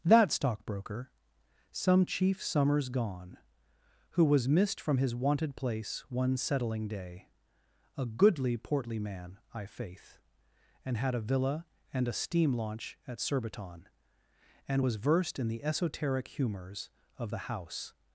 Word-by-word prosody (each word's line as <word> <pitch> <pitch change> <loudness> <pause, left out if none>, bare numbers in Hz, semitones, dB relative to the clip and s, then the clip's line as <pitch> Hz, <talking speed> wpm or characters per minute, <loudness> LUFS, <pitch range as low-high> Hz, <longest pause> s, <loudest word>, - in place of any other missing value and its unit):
That 220 +1 +9
stockbroker, 110 -1 -2 0.6
some 185 0 +5
chief 185 +2 +1
summers 145 -3 +2
gone, 100 -8 -4 0.7
who 170 -1 +6
was 145 -4 +4
missed 190 +7 +4
from 145 -3 +1
his 130 -2 +1
wonted 140 +3 0
place 110 -5 -3
one 130 0 +1
settling 115 -5 -1
day! 95 -4 -9 0.7
a 135 - -2
goodly 125 - +4
portly 120 -2 -2
man, 95 -3 -7 0.2
i' 110 -3 -6
faith: 95 -5 -11 0.7
and 130 -3 -2
had 130 +2 0
a 120 - -1
villa 135 +8 0 0.3
and 130 -2 +1
a 120 - -1
steam 165 +2 +2
launch 110 -2 -5
at 125 - -8
Surbiton: 105 - -3 0.8
and 135 -1 +2
was 130 -4 +2
versed 155 - +2
in 120 - 0
the 115 +4 -5
esoteric 150 -4 -1
humours 100 -7 -4 0.3
of - - -5
the - - -4
House. - - -6
125 Hz, 140 wpm, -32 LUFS, 110-145 Hz, 0.8 s, That